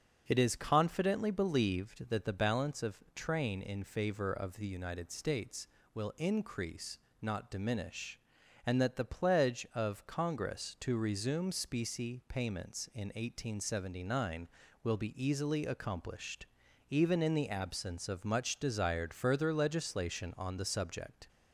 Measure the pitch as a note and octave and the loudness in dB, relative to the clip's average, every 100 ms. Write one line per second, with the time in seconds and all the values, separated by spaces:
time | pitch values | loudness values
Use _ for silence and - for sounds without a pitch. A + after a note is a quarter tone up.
0 | _ _ - B2 B2 - - D3+ E3 - | _ _ 2 4 6 2 4 6 6 2
1 | F#3 G3 G#3+ F#3 G3 C#3+ G#2 F#2 G#2 - | 2 2 0 2 4 6 4 2 -2 -10
2 | B2 A2 - F#2+ G#2+ A#2 D3 - A2+ - | -4 -2 -2 2 4 4 0 -2 -4 -6
3 | - - - D#3+ B2+ F#2+ G2+ G2+ F#2+ A2+ | -16 -8 -2 0 0 -2 -4 -6 -4 0
4 | G#2+ G#2 G2 - F#2+ G2 G2+ F2+ F2+ F2 | 0 0 -2 -2 -4 -4 -6 -4 -4 -4
5 | F2 - D3+ C3+ F#2 - - _ _ A2+ | -6 -4 0 0 -2 -10 -12 _ _ -4
6 | G#2+ - E3+ G#3+ G#3 - E2+ - - - | -4 -2 0 0 -2 -4 -6 -6 -12 -12
7 | _ _ A2 G#2 - G2 G#2 A#2 F2 - | _ _ -4 -4 -4 -4 -2 -2 -4 -8
8 | - - _ _ - - - B2+ B2+ - | -12 -14 _ _ -20 -6 2 4 4 0
9 | A#2 - F3+ F3+ C3 A#2+ - A#2 G#2+ G2 | -6 0 4 6 6 2 -6 0 0 -2
10 | - - E3+ C#3 F#2+ - - - - A#2+ | -8 -2 -2 0 -4 -4 -10 -6 0 2
11 | A2 G2 A#2 D#3 F#3 - - B2 A2+ - | 2 2 0 0 0 -2 -4 -2 -2 -4
12 | A#2+ B2 _ C3 A#2+ F2+ - - - A2+ | -6 -6 _ -2 0 -2 -6 -8 -8 -6
13 | G2+ - A#2 - A#2 G#2 - G#2+ F#2 F2+ | -6 -4 -6 -4 -6 -4 -2 -2 -4 -6
14 | F2+ C3 G2+ E2 E2+ - - _ A#2 G#2+ | -2 0 0 -4 -8 -14 -20 _ -2 0
15 | G#2+ - C3 C#3 D3 D3+ D3+ B2+ - F2+ | -2 -2 0 0 0 0 -2 -4 -4 -4
16 | - F2+ - - - _ _ _ _ C#3 | -6 -10 -10 -10 -14 _ _ _ _ 4
17 | E3 F3 D#3+ D#3 A#2+ G2+ F#2+ - G2 E2+ | 4 6 4 2 2 -2 -2 -4 -6 -6
18 | - F#2+ G#2 A2+ - - C#3+ G#2+ F2 E2+ | -4 -4 0 0 0 -2 0 2 2 2
19 | E2+ - B2+ C#3 D#3+ D#3 D3+ D#3+ - G2+ | -2 0 2 4 2 4 2 2 -2 -2
20 | F2 - F2 - F#2 F#2 F#2+ - E2+ - | -2 -2 -6 -4 -4 -2 -2 0 -2 -4
21 | - - - _ _ | -10 -12 -20 _ _